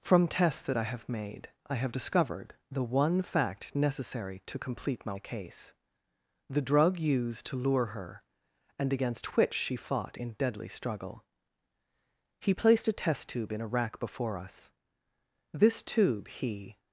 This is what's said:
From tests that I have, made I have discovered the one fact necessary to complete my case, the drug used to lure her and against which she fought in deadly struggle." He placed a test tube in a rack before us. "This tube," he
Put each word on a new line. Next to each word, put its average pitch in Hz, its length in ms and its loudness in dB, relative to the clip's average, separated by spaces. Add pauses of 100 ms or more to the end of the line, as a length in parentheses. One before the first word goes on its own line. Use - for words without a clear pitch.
From 175 260 6
tests - 360 2
that 120 140 -2
I 113 60 0
have, 113 240 -6
made 107 420 -6 (180)
I 143 80 -2
have 120 160 -2
discovered 123 640 -2 (160)
the 131 120 -2
one 139 380 2
fact 127 540 -2
necessary 123 720 -2
to - 120 -8
complete 127 460 -4
my 98 140 -4
case, - 540 -10 (760)
the 139 120 0
drug 147 380 4
used 127 480 0
to - 80 -4
lure 127 320 2
her 104 360 -10 (560)
and 139 120 2
against 127 460 0
which - 160 4
she - 220 -2
fought - 420 -4
in 120 180 -6
deadly 107 360 -2
struggle." - 560 -6 (1120)
He 196 140 2
placed 220 340 6
a 220 60 0
test - 340 0
tube 113 240 -4
in 107 80 -2
a 113 80 -4
rack 117 320 -2
before 113 380 -4
us. - 340 -12 (800)
"This 202 320 4
tube," 135 460 2
he 107 480 -6 (160)